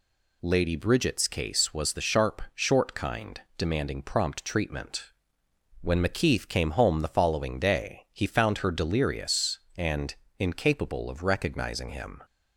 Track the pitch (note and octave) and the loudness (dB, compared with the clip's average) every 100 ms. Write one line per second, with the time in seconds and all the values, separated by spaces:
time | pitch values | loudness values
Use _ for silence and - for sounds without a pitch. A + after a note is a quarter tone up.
0 | _ _ _ _ F2 F2+ E2+ D#2+ G#2 B2+ | _ _ _ _ 2 4 4 0 2 4
1 | F2+ - - - A1 - - D#2 D2+ - | 2 -2 -4 -2 -2 -2 -2 -2 -4 -2
2 | - A2 A2 - - - - C3 - - | 0 2 2 -2 -12 -4 2 2 2 -4
3 | - - G1+ - - - E2+ D#2 C#2+ C2+ | -6 -6 -10 -16 -18 -4 -2 0 -2 -6
4 | - A#2+ D#2+ - - A2 - - - - | -2 0 0 -4 -4 -4 -4 -8 -8 -12
5 | - _ _ _ _ _ _ - E2+ F2 | -12 _ _ _ _ _ _ -8 0 2
6 | F2 - E3+ A2 - F#2+ D#2+ F2 A2+ D#2 | 2 2 4 4 2 0 2 4 4 4
7 | D#2 - F2 D#2 C#2 B1+ F#2+ G2 G#2 - | 0 2 2 2 -4 0 2 2 -2 -14
8 | _ - G2+ - A2 G2+ F#2+ E2 D#2+ A2 | _ -4 0 2 2 2 -2 0 0 2
9 | A#2 A1+ - - - - _ - E2+ D2+ | 0 -2 -2 -2 -2 -6 _ -4 -2 0
10 | C#2+ - _ _ F#2 - D3+ D3 E2 C2 | -4 -8 _ _ -2 2 0 0 -4 -4
11 | A#1+ C#2 F#2 G2 D#2+ C2+ B1 A#1 B1 C2+ | -6 -2 0 0 0 -4 -6 -6 -8 -10
12 | G1+ G1+ - _ _ | -10 -14 -20 _ _